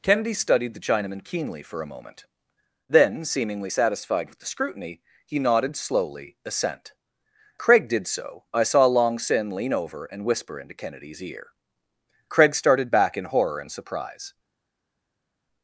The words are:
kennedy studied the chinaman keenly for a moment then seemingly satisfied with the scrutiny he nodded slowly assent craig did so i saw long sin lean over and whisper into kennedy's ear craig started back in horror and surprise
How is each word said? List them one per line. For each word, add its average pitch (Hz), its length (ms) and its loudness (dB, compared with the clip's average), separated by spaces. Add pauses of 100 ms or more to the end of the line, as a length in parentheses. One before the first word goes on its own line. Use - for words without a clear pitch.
kennedy 214 300 0
studied 120 400 0
the 90 60 -14
chinaman 98 440 -2
keenly 120 380 -6
for 80 200 -8
a 76 100 -8
moment 58 340 -16 (640)
then 135 340 6
seemingly 104 460 -4
satisfied 101 600 -2
with - 100 -20
the - 60 -20
scrutiny 98 560 -8 (240)
he 147 140 -6
nodded 120 360 0
slowly 76 720 -4
assent - 480 -6 (640)
craig 214 320 6
did 110 200 0
so - 440 -10
i 113 120 2
saw 135 220 6
long 120 340 4
sin 107 320 -2
lean 110 200 -4
over 80 340 -4
and 101 200 -10
whisper 95 340 -2
into 69 140 -16
kennedy's 76 480 -12
ear 73 280 -12 (760)
craig 151 280 6
started 131 340 4
back 101 260 4
in 92 100 -4
horror 85 340 0
and 71 120 -14
surprise - 640 -10 (1300)